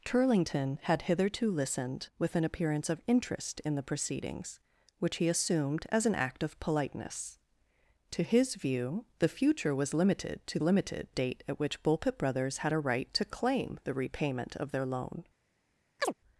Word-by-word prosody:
Turlington 170 - +3
had 165 -2 +2
hitherto 200 +5 +2
listened 135 -5 -2
with 170 +1 -1
an 170 - +3
appearance 155 -1 -1
of 165 -1 -2
interest 245 0 +1
in 150 -1 -1
the 140 - -3
proceedings, 145 +2 -4 0.4
which 170 - 0
he 170 - +3
assumed 165 -3 +2
as 220 +1 +3
an 220 -4 +4
act 130 +1 -1
of 155 - -5
politeness. 150 -5 -3 0.7
To - - 0
his 245 +7 +4
view, 140 - -2
the 165 - +5
future 270 - +2
was 140 +1 0
limited 175 +3 +2
to 175 - -2
limited 175 +2 +2
date 130 -2 -2
at 140 +1 -4
which 145 -1 -2
Bulpit 160 +12 +2
Brothers 135 -1 0
had 150 - 0
a 155 - +3
right 130 -3 -1
to 210 - +4
claim 250 +3 -1
the - - -3
repayment 130 -1 -3
of 145 -2 -6
their 135 -1 -1
loan. 130 +8 -5
155 Hz, 160 wpm, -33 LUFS, 135-190 Hz, 0.7 s, the